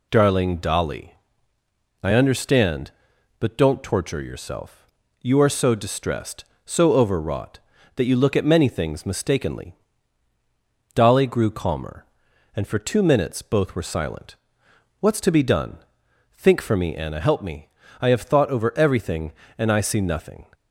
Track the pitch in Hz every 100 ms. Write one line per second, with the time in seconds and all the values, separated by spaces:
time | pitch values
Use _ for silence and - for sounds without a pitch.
0 | _ 113 104 95 92 85 82 82 80 58
1 | - _ _ _ _ _ _ _ _ _
2 | 95 110 135 127 - 131 98 71 69 _
3 | _ _ _ _ 113 - 135 131 - 104
4 | 85 80 65 62 - 55 - _ _ _
5 | _ _ 123 139 143 - 131 110 107 -
6 | 90 67 - - - _ - - 165 135
7 | 110 90 78 67 - - _ _ _ -
8 | 123 123 135 143 135 165 131 - 80 76
9 | 101 92 - 139 82 58 50 - _ _
10 | _ _ _ _ _ _ _ _ _ -
11 | 117 131 135 120 110 - 92 71 58 82
12 | _ _ _ _ _ - 101 104 - 214
13 | 180 123 82 - - 107 95 92 - 92
14 | 71 50 - - _ _ _ _ _ _
15 | 196 - - 160 123 90 60 - _ _
16 | _ _ _ _ 135 - - 101 87 -
17 | 80 78 110 156 95 73 - _ _ -
18 | 127 123 - 143 143 127 113 - 156 123
19 | - 80 78 _ - - 113 107 101 110
20 | 92 78 - 50 - _ _